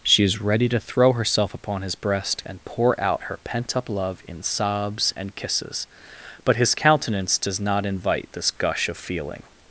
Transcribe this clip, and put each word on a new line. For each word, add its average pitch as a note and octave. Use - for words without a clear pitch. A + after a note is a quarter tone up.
She -
is G2
ready G#2+
to A#2+
throw B2+
herself G#2+
upon G2
his F#2
breast -
and F#2+
pour A#2+
out F#2+
her -
pent -
up B2+
love F#2+
in E2
sobs G#2
and G2
kisses, -
but A#2
his A#2
countenance G#2+
does G2
not G2+
invite F#2+
this -
gush -
of G2+
feeling. -